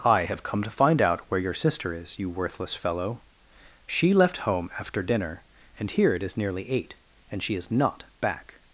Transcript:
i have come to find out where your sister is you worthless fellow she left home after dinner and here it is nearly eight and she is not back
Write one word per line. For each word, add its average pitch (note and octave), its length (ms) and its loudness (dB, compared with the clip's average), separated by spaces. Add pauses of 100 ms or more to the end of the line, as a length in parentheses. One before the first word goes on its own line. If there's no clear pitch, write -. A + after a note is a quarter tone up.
i G#2 220 4
have E2 180 -6
come G#2 200 -2
to G#2+ 60 -4
find C#3+ 320 4
out F2 280 4
where F#2+ 100 0
your F#2 140 -2
sister F#2+ 400 0
is E2+ 240 -10
you F#2+ 120 -4
worthless F2 460 -4
fellow F2+ 460 -4 (640)
she - 280 2
left F#3 240 4
home F2+ 320 -2 (100)
after F2+ 240 -6
dinner F2 400 -2 (340)
and G#2 140 -4
here E3+ 240 4
it F2 80 -4
is F#2 140 -4
nearly G2 320 -2
eight - 260 -2 (360)
and G2 100 -4
she G#2+ 140 -2
is - 160 -4
not A#2+ 320 0 (160)
back - 400 -4 (140)